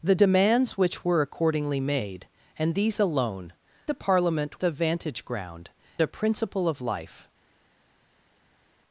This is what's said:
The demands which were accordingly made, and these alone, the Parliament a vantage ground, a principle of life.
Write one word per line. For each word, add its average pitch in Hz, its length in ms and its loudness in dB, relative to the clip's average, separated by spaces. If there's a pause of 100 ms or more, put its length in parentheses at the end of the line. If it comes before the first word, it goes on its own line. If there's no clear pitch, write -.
The 185 120 2
demands 202 600 4
which 180 280 0
were 175 160 2
accordingly 147 580 0
made, 120 480 -4 (300)
and 160 160 0
these 202 260 0
alone, 120 540 0 (320)
the 294 80 -4
Parliament 170 680 0
a 175 80 2
vantage 160 540 -2
ground, 87 460 -8 (300)
a 156 60 2
principle 208 640 -2
of 151 140 -2
life. 98 480 -8 (1600)